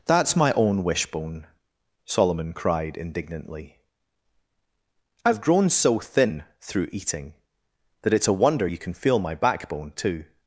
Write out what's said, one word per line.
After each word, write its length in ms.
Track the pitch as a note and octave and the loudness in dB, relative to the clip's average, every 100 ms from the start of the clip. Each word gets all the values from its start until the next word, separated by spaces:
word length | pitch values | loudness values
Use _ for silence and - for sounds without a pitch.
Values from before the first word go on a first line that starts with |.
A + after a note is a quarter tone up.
"That's 300 | - E3+ D#3 | 4 2 4
my 160 | F3 D3 | 2 4
own 300 | - A2 G2 | 4 2 2
wishbone!" 640 | F2 E2 - D#2+ D#2+ D#2+ - _ _ _ _ _ | 0 -2 -4 -6 -8 -10 -14 _ _ _ _ _
Solomon 480 | - - F#2 E2 E2 | -6 0 2 0 -6
cried 440 | E2 F#2+ E2 D#2+ - | -4 -2 -2 -4 -8
indignantly. 800 | E2 F2 D#2 E2 - D#2 D#2 _ _ _ _ _ _ _ _ _ _ _ _ _ _ _ | -8 -8 -8 -12 -10 -14 -14 _ _ _ _ _ _ _ _ _ _ _ _ _ _ _
"I've 180 | A#3 A2 | 0 2
grown 280 | D3+ F3+ F#3+ | 2 4 4
so 300 | - C#3 A2 | 4 2 2
thin 440 | - - A#2 D2+ - _ | 0 2 2 0 -12 _
through 300 | - G2 E2+ | -4 -2 -2
eating 420 | G2 - D#2 C#2+ - _ _ _ _ _ _ | -4 -6 -6 -12 -20 _ _ _ _ _ _
that 120 | G#2+ | 0
it's 140 | G#2 - | 2 2
a 60 | |
wonder 340 | F#2+ C3 D3+ | 4 2 2
you 140 | F2+ E2+ | -4 -4
can 160 | - | -10
feel 240 | E2+ C3 A#2+ | -2 0 0
my 160 | E2+ | -2
backbone, 580 | D#2 B2 F#2+ - D2+ D2+ | 0 -2 -2 -8 -10 -8
too." 320 | - G#2+ E2 D#2+ _ | -6 -4 -4 -12 _